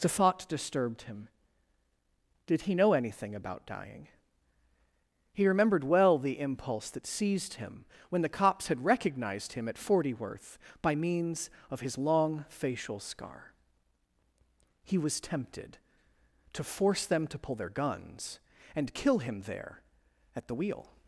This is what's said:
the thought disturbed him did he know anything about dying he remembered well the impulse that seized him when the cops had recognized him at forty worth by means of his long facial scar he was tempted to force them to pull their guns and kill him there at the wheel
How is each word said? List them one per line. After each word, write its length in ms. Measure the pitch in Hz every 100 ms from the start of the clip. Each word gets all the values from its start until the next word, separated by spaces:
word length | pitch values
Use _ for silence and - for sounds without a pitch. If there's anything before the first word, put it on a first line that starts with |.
the 80 | 175
thought 380 | - 185 180 -
disturbed 540 | 151 - 143 123 113
him 260 | - 104 110 _ _ _ _ _ _ _ _ _ _ _ -
did 160 | 160
he 100 | -
know 200 | 180 214
anything 420 | 156 120 - 104
about 320 | 104 98 - -
dying 400 | 98 98 - 147 _ _ _ _ _ _ _ _ _ _ _ _
he 160 | - 196
remembered 360 | 190 220 185
well 340 | 135 175 190 151
the 220 | 139 131
impulse 500 | 139 131 - 110 -
that 160 | -
seized 500 | - - 208 196 -
him 300 | - 98 - - - -
when 140 | 180
the 120 | 160
cops 320 | - 196 - -
had 160 | 135
recognized 680 | 143 247 185 131 113 98 -
him 160 | - 113
at 80 | 110
forty 340 | - 196 143
worth 460 | 113 101 104 - - - -
by 140 | 165
means 560 | 151 170 175 170 160 - - -
of 120 | 131
his 180 | 127 131
long 460 | 147 160 156 156 143
facial 500 | - 139 120 - 101
scar 540 | - - 92 65 - _ _ _ _ _ _ _ _ _ _ _ _ _
he 140 | - 190
was 240 | 151 -
tempted 600 | - 156 123 - - - _ _ _ _ _ _ _
to 100 | -
force 420 | 147 - 196 185
them 220 | - 160 156
to 120 | -
pull 180 | - 113
their 120 | 151
guns 680 | 104 139 95 87 95 - - _ _ - 156
and 180 | 135
kill 240 | - 277 240
him 240 | 117 101 101
there 360 | 95 - - _ _ _ _ _ 131
at 100 | -
the 80 |
wheel 360 | 123 196 - - _